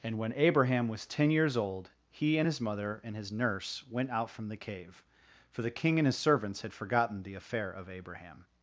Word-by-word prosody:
And 115 -1 -4
when 110 +1 -3
Abraham 135 -6 +5
was 110 -2 -6
ten 150 0 +3
years 155 -3 +4
old, 95 -4 -3 0.2
he 150 +1 +1
and 155 +1 +3
his 160 -5 0
mother 105 -1 -4
and 110 -2 -9
his 105 -2 -8
nurse 105 - -2
went 125 +3 -2
out 115 -1 -2
from 110 - -10
the 110 0 -8
cave, 90 -4 -12 0.5
for - - -6
the 115 0 -2
king 160 +6 +2
and 155 - +4
his 130 - +3
servants 110 -10 +2
had - - -9
forgotten 115 -5 0
the 100 +1 -11
affair 105 +1 -4
of 95 0 -12
Abraham. 90 -2 -14
110 Hz, 215 wpm, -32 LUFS, 100-130 Hz, 0.5 s, Abraham